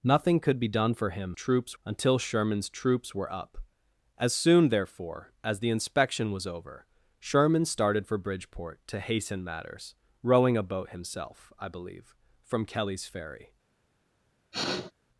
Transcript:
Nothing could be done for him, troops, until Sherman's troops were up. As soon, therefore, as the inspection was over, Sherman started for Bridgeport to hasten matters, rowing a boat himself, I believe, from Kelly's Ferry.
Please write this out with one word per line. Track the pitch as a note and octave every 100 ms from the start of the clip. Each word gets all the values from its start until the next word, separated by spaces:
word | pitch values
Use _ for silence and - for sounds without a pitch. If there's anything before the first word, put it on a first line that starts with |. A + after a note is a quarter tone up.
Nothing | B2 C#3+ - E3+
could | - C3
be | A#2
done | A2 A2
for | A#2 G#2
him, | F#2 F#2+
troops, | E2+ - B2+ B2 -
until | - G#2+ C3+ C3
Sherman's | - A2+ G#2+ G#2 G2
troops | - B2+ B2 -
were | G2 F#2+
up. | F#2 - - - _ _ _ _ -
As | A#2+
soon, | - E3 F3 D3+
therefore, | A2 F#2 - E2+ - - _
as | A2+ G2+
the | A#2
inspection | A2+ - - C3+ - A2
was | F#2+
over, | F#2+ E2+ - - _ _ _ _
Sherman | - C#3+ D3+ D#3+
started | E3 - G#2 G#2 G2
for | G#2+
Bridgeport | G2 F#2 - - E2+ D#2+ -
to | G#2+
hasten | G2 A2+ - G2
matters, | F2+ D#2+ - - - _ _ _
rowing | A#2+ B2 B2+ A#2
a |
boat | F#2 F#2+ F2+
himself, | F2+ F2 F#2 C2+ - - _
I | G2
believe, | F2 F2+ F2+ - _ _ _
from | _ A#2
Kelly's | G#2+ A#2 G2+ F#2+ -
Ferry. | F#2 D#2+ A#1+ - _ _ _ _ _ _ _ _ _ _ - - - - _ _